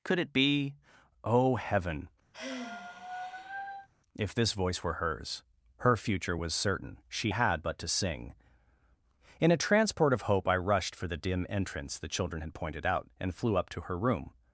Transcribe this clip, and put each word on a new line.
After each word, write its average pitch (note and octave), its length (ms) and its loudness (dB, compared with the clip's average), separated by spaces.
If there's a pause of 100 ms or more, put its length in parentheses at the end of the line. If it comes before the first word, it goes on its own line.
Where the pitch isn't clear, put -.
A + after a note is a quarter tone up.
Could F#3 160 0
it D3 140 -2
be C#3 420 4 (480)
oh, B2 340 4
heaven! F2 520 0 (2000)
if G#2 200 -4
this A#2 160 2
voice F#2 320 -2
were E2 180 -4
hers! - 400 -4 (360)
Her B2 180 4
future F#2 420 -2
was E2+ 180 -2
certain; - 440 -2 (100)
she - 240 -2
had G2+ 340 2
but D#2+ 180 -4
to F2 100 -6
sing. C2 440 -2 (1080)
In E3 100 6
a E3+ 60 6
transport G3+ 560 4
of A2+ 100 0
hope G2 240 4
I F#2 80 6
rushed F#2 400 2
for F2+ 140 -6
the E2+ 80 -4
dim F2+ 320 0
entrance F2 500 -4
the - 80 -8
children E2 360 -4
had D#2+ 100 -8
pointed D#2 320 -6
out F2+ 240 0 (100)
and F2+ 160 -2
flew A2 220 2
up F2 140 0
to - 100 -8
her F2 180 -6
room. G#2 320 -2 (240)